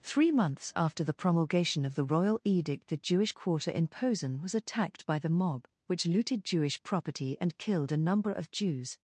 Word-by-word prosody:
Three 310 +4 +4
months 195 - +1
after 165 0 0
the 155 0 -1
promulgation 170 -2 +2
of 135 0 -5
the 145 - 0
royal 180 +10 +2
edict 170 -8 0
the 160 - -2
Jewish 185 +8 +2
quarter 170 -2 -2
in 165 -1 +1
Posen 160 - -2
was 190 +4 -3
attacked 215 -3 -3
by 155 -1 0
the 165 - -2
mob, 165 -7 0 0.2
which 180 -2 0
looted 215 +5 +1
Jewish 155 -7 0
property 150 -7 -3
and 175 -1 -1
killed 165 -10 -1
a 150 - +2
number 200 +6 +2
of 175 -4 -7
Jews. 140 - -3
170 Hz, 190 wpm, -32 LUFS, 150-195 Hz, 0.2 s, Three